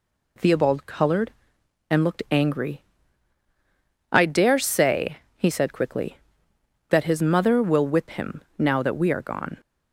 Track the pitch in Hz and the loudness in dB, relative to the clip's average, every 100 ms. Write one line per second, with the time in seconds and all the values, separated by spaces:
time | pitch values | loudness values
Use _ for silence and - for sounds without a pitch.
0 | _ _ _ - 175 160 143 139 - - | _ _ _ -2 0 4 2 0 -6 -2
1 | 151 180 226 _ _ _ _ _ _ 156 | 0 0 -4 _ _ _ _ _ _ 0
2 | 160 - - 147 147 139 131 147 _ _ | 0 -4 -2 0 0 -4 -8 -10 _ _
3 | _ _ _ _ _ _ _ _ _ _ | _ _ _ _ _ _ _ _ _ _
4 | _ - 170 151 214 269 - - 143 139 | _ 2 4 2 2 2 0 0 2 0
5 | - 156 _ _ 180 - 135 - 127 - | -6 -10 _ _ -2 0 -4 -2 -6 -4
6 | - - _ _ _ _ _ _ _ 160 | -8 -12 _ _ _ _ _ _ _ 0
7 | 160 160 160 180 202 240 208 151 143 160 | 0 0 2 2 2 0 2 0 2 -2
8 | - - - 156 _ - 147 135 127 - | -4 -10 -10 -12 _ -2 0 0 -2 -2
9 | 175 - - - - - _ _ _ | -2 -2 -6 -10 -10 -14 _ _ _